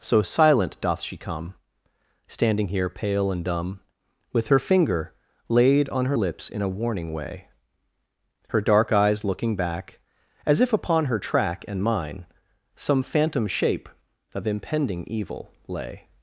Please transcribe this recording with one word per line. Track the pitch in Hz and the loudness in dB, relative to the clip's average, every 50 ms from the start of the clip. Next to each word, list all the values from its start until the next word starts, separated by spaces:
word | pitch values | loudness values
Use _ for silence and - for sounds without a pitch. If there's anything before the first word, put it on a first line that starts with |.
| - | 0
So | - 123 107 104 | 4 4 4 4
silent | - - - 156 156 147 117 92 80 - _ | 2 2 4 6 6 6 4 2 0 -2 _
doth | - 90 82 - | -2 -2 0 -2
she | - - 92 | -4 -10 -10
come, | 85 - 92 85 78 82 87 - _ _ _ _ _ _ _ _ _ _ _ _ _ _ | -10 -8 -6 -6 -6 -6 -10 -12 _ _ _ _ _ _ _ _ _ _ _ _ _ _
Standing | _ - - 120 113 107 104 104 87 | _ -4 0 0 2 2 0 0 -2
here | 101 95 92 90 | 0 -2 -2 -2
pale | - - - 104 98 101 98 98 | -4 -4 -2 -2 0 0 0 0
and | 95 90 82 | -2 -2 -2
dumb, | 90 87 85 87 90 98 98 _ _ _ _ _ _ _ _ _ _ - | -2 -2 -2 -2 -4 -8 -10 _ _ _ _ _ _ _ _ _ _ -2
With | 120 - | -2 2
her | - 139 | 4 2
finger | 135 - - 190 190 165 117 92 80 80 - _ _ _ _ _ _ _ | 2 4 4 4 4 4 4 2 -2 -2 -6 _ _ _ _ _ _ _
laid | _ 117 120 123 131 139 143 143 - | _ 2 4 6 6 4 4 2 0
on | - 127 127 | -2 -2 0
her | 131 143 | 0 0
lips | 127 104 87 80 - - - | 0 0 0 -2 -4 -8 -6
in | - 107 | -4 -2
a | 101 95 | -2 -2
warning | 92 98 113 117 110 92 82 80 | -2 -2 -4 -2 -2 -2 -4 -4
way; | 78 78 73 - - 95 92 _ _ _ _ _ _ _ _ _ _ _ _ _ _ _ _ _ _ _ _ _ | -4 -6 -6 -8 -10 -12 -14 _ _ _ _ _ _ _ _ _ _ _ _ _ _ _ _ _ _ _ _ _
Her | - 110 | -2 0
dark | 104 - 107 107 110 - | 4 4 4 4 4 4
eyes | 110 101 104 104 107 101 - | 2 4 4 2 2 0 -2
looking | 98 92 - - 113 107 | -4 -2 -2 -2 -2 -2
back, | 95 90 85 85 87 - - - _ _ _ _ _ _ _ _ _ _ | -2 -2 -2 -4 -6 -8 -12 -20 _ _ _ _ _ _ _ _ _ _
As | - 147 175 | 0 2 2
if | 247 240 | 4 2
upon | - 202 - - 170 160 156 | 0 -2 0 0 0 0 2
her | 127 123 104 | 0 -2 -2
track | - - - 139 107 87 87 - - | -2 0 0 0 0 0 -4 -6 -8
And | - 104 92 | -8 -4 -2
mine, | 98 113 113 92 80 76 76 82 85 _ _ _ _ _ _ _ _ _ _ | 0 0 0 -2 -2 -6 -8 -10 -14 _ _ _ _ _ _ _ _ _ _
some | - - - 143 135 | -8 -2 0 0 0
phantom | 131 - - 151 151 160 - 139 110 98 | 0 0 0 0 0 2 0 -2 -2 -2
shape | - - 175 139 98 - _ - _ _ _ _ _ _ _ _ _ | -2 0 0 0 0 -2 _ -14 _ _ _ _ _ _ _ _ _
of | 104 98 | -4 -4
impending | 107 104 104 - - 151 151 147 107 92 87 - - | -2 -4 -4 -6 -4 -2 -2 -2 -2 -2 -6 -6 -6
evil | 113 110 101 - - - - - _ _ _ | -6 -6 -6 -6 -8 -10 -10 -14 _ _ _
lay. | - 92 80 64 60 - - _ _ _ _ | -8 -8 -6 -6 -8 -12 -14 _ _ _ _